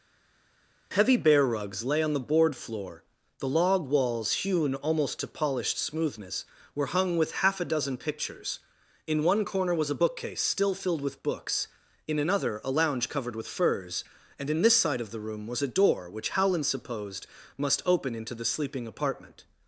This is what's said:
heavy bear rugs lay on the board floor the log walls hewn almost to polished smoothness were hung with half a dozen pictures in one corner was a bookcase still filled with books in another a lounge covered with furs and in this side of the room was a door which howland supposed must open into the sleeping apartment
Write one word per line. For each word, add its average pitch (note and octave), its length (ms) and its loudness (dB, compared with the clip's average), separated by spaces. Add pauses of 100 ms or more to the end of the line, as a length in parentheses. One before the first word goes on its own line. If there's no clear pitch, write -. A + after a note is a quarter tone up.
(920)
heavy G#3+ 220 6
bear D3 300 6
rugs G#2+ 400 -2
lay D3 160 2
on D#3 100 2
the D3 80 0
board D#3 340 4
floor F#2+ 480 -8 (360)
the C3+ 100 -2
log E3+ 400 2
walls A#2+ 560 0
hewn E3 300 2
almost D3+ 440 0
to - 80 -4
polished C3+ 520 -2
smoothness C#3 680 -4 (300)
were C#3 180 -2
hung F3+ 240 2
with D#3+ 240 0
half F#3+ 220 2
a D3 80 -4
dozen C#3 260 0
pictures - 600 -6 (480)
in D#3 180 2
one G3 220 4
corner F#3 280 0
was D#3 160 0
a C#3+ 120 2
bookcase D3 420 0
still G3 320 0
filled E3+ 300 -2
with C#3 180 -4
books - 460 -4 (400)
in D#3 100 0
another D3 480 0
a C3 60 -2
lounge C#3+ 360 0
covered A#2+ 280 -4
with A2+ 120 -6
furs G#2+ 560 0 (360)
and C#3+ 100 -4
in D#3 140 0
this A3+ 140 6
side C#3+ 220 0
of G#2+ 120 -6
the A2+ 80 -6
room G#2+ 260 -6
was A#2+ 160 -4
a C#3 60 0
door A#2+ 420 2
which G#2+ 220 -6
howland F#3 340 0
supposed G#2+ 640 -6 (280)
must C#3 300 -2
open D#3 300 2
into A2+ 180 -8
the A#2 100 -8
sleeping C3 440 -4
apartment - 580 -6 (220)